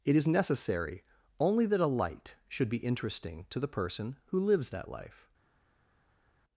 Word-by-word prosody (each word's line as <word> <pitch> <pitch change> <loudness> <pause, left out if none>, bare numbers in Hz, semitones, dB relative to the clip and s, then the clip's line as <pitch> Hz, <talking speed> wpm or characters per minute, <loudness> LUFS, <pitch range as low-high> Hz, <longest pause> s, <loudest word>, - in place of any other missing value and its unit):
It 140 - +4
is 155 0 +5
necessary 145 - +1 0.4
only 205 +10 +5
that 205 -3 +3
a 165 - +5
light 100 - -2
should - - -1
be 120 - 0
interesting 110 -9 -4
to 125 - -4
the 145 - -1
person 105 +2 -4
who 185 - +1
lives 195 - +3
that - - -9
life. - - -14
130 Hz, 155 wpm, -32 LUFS, 105-170 Hz, 0.4 s, is